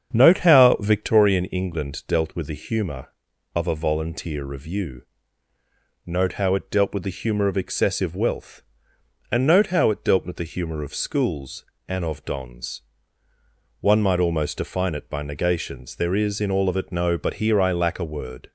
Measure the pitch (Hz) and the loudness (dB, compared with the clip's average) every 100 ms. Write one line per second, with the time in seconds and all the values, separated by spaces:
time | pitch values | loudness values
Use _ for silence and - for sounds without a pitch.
0 | _ 113 139 185 175 139 127 - 101 107 | _ 6 6 6 6 8 8 4 0 0
1 | - 110 104 95 90 90 92 80 71 71 | 4 4 6 4 0 -2 -2 -4 -6 -8
2 | - 85 78 - 76 78 - 110 95 67 | -2 0 0 -4 -6 -8 -4 -2 -2 -6
3 | - _ _ _ _ 87 85 78 80 78 | -12 _ _ _ _ -2 0 0 0 0
4 | 82 82 87 73 69 69 76 98 85 62 | -2 -6 -6 -6 -6 -8 -6 -4 -4 -8
5 | - _ _ _ _ _ _ _ _ _ | -18 _ _ _ _ _ _ _ _ _
6 | - 87 92 - 95 95 - 101 101 101 | -6 -2 0 0 0 0 0 0 0 -2
7 | 95 - 113 104 101 95 90 - 104 - | -6 -4 -2 0 0 0 -4 -2 -2 0
8 | 87 90 110 69 - - _ _ _ _ | -4 -2 -2 -2 -10 -20 _ _ _ _
9 | _ _ _ 120 135 180 208 180 120 104 | _ _ _ 0 4 4 2 2 2 0
10 | - 95 - 85 82 - 82 78 71 - | 2 0 0 -6 -6 -4 -4 -4 -6 -8
11 | - 143 120 73 65 - _ _ - 92 | -4 -2 -2 -2 -10 -16 _ _ -8 -4
12 | 85 73 - 69 62 60 - - _ _ | -4 -6 -6 -6 -8 -12 -14 -14 _ _
13 | _ _ _ _ _ _ _ _ 98 107 | _ _ _ _ _ _ _ _ 2 4
14 | 101 90 87 80 73 - 85 92 92 76 | 4 2 2 2 -2 -4 -6 -2 -2 -4
15 | - 73 73 73 90 87 - 64 64 - | -6 -8 -6 -2 0 0 -4 -12 -14 -4
16 | 87 98 104 101 101 95 95 90 - 87 | 0 0 0 -2 -2 0 0 -2 -4 -2
17 | 87 85 85 - 107 107 92 87 85 - | 0 0 -2 -2 0 2 2 2 -2 -2
18 | 82 76 65 62 - | -6 -6 -8 -10 -16